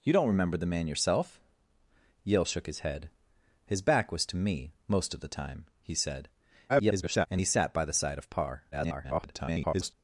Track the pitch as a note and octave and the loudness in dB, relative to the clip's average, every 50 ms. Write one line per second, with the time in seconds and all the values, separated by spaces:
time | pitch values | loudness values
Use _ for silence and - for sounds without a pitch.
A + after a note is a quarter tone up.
0 | _ C#3+ E3 G3 D#3 A#2 G2+ F#2+ F#2 F2 D#2+ E2 E2+ F2 E2+ E2+ E2+ D#2 C#2+ - | _ 4 4 4 4 4 4 4 2 2 0 0 0 0 0 0 -2 -2 -2 0
1 | - F2+ F2 B2+ F3+ - - - _ _ _ _ _ _ _ _ _ _ _ _ | 2 2 2 2 0 -4 -10 -20 _ _ _ _ _ _ _ _ _ _ _ _
2 | _ _ _ _ _ G2+ G2+ F#2+ E2+ - - E2+ - - D#2 - - E2 C#2+ D2+ | _ _ _ _ _ 2 4 4 4 2 -2 -4 -6 -6 -10 -4 -4 -4 -4 -4
3 | D#2 D#2+ _ _ _ _ _ _ _ _ _ _ _ - G#2 F#2 F#2+ - D3+ B2 | -10 -12 _ _ _ _ _ _ _ _ _ _ _ -4 -4 0 4 4 4 4
4 | G2+ - E2+ E2 - - - F2+ F#2+ G#2 F#2 C#2 C2 D2 _ _ _ - G#2 F#2+ | 2 0 -4 -4 -4 -2 -2 0 0 0 0 -2 -6 -10 _ _ _ 2 2 2
5 | - - - D#2 - D2 - - C#2 C#2 C2+ - D#2+ _ _ _ _ - E2 - | 2 0 -8 -8 -10 -10 -8 -8 -8 -8 -10 -12 -14 _ _ _ _ -6 -4 -2
6 | - - C#2+ C2+ - - _ _ _ _ _ - _ - - F#2+ G2+ G#2+ G2+ F#2+ | -2 -2 -4 -6 -10 -14 _ _ _ _ _ -20 _ 2 2 4 4 4 2 2
7 | E2+ - - - F2 _ F#2 F#2 F#2+ - - A#2 E2 - _ D#2+ D#2+ D2 D2 - | -2 0 0 0 0 _ 0 0 0 2 2 2 2 2 _ -2 -2 0 -2 -2
8 | - D2 D2 C#2+ - _ - F#2 D#2 C2 B1+ C2 _ _ - D2 D2+ E2 D2+ C2+ | -2 -2 -4 -6 -10 _ -4 -4 -2 -2 -6 -10 _ _ -6 -4 -4 -4 -4 -6
9 | C2 C2+ D2 D2+ - C#2+ - - - E2 E2 E2+ D2+ - - F#2+ F#2 - _ _ | -6 -4 -4 -2 -4 -4 -6 -4 -4 -2 -2 0 0 0 0 -2 -4 -4 _ _